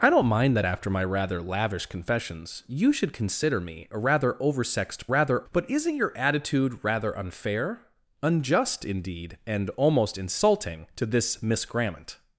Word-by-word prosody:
I - - +10
don't - - +6
mind 120 +2 +4
that 105 - +3
after 90 +2 -1
my 95 -1 0
rather 95 -2 -1
lavish 95 +1 -2
confessions 90 -3 -5
you 220 - +4
should 290 - -1
consider 120 +5 0
me 85 -2 -11
a 110 - -6
rather 130 +1 +2
oversexed 120 -7 -1
rather, 130 0 +2
but 175 +4 0
isn't 300 +3 +1
your 285 - 0
attitude 135 -3 +1
rather 110 0 0
unfair, 105 - -4 0.4
unjust, 165 - +2
indeed, 90 -2 -7
and 100 -4 -2
almost 135 -8 +3
insulting, 95 - +1
to 120 - -2
this 120 +1 +1
Miss 115 0 0
Grammont? 115 -8 -4
115 Hz, 155 wpm, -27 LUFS, 95-145 Hz, 0.4 s, I